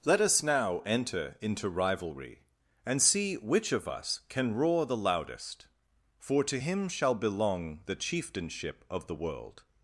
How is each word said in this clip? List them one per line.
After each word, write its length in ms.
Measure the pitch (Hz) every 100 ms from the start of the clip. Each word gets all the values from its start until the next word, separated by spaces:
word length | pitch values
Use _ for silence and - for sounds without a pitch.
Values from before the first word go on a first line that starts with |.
Let 160 | 147 190
us 220 | 208 -
now 380 | 151 139 104 87
enter 520 | 101 117 123 92 71 -
into 280 | 107 101 101
rivalry, 720 | 87 92 95 85 69 64 - _ _ _ _ -
and 120 | 135
see 360 | - 202 202
which 360 | 185 107 190 -
of 160 | 113 -
us 340 | 65 - - _
can 260 | 131 127
roar 320 | 107 160 170 139
the 100 | 120
loudest; 720 | 98 87 69 60 - - - _ _ _ _ _
for 260 | - 139
to 160 | 139 131
him 300 | 143 196 190
shall 300 | - 139 113
belong 640 | 110 98 107 92 82 78 -
the 80 |
chieftainship 920 | 95 - 175 - 98 82 - 78 - _
of 160 | 92 -
the 80 |
world." 500 | 78 82 65 55 - _ _